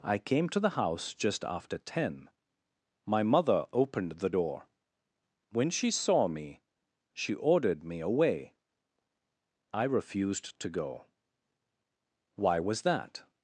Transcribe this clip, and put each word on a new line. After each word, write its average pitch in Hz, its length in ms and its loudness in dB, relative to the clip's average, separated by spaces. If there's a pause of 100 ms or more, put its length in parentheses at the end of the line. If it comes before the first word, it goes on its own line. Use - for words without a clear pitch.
I 104 140 0
came 151 320 0
to - 100 -2
the 202 120 2
house 85 420 -2
just - 320 -2
after 85 320 -6
ten. 85 500 -6 (760)
My 107 160 2
mother 110 500 4
opened 117 420 0
the 87 180 -2
door. 85 360 -2 (840)
When 120 180 0
she 233 220 0
saw 147 380 2
me, 76 320 -8 (520)
she - 200 -4
ordered 113 500 2
me 85 160 -8
away. 101 540 -2 (1200)
I 107 100 0
refused 98 760 -2
to 95 80 -6
go." 73 340 -6 (1300)
"Why 87 260 4
was 104 220 -2
that?" 147 420 -2 (180)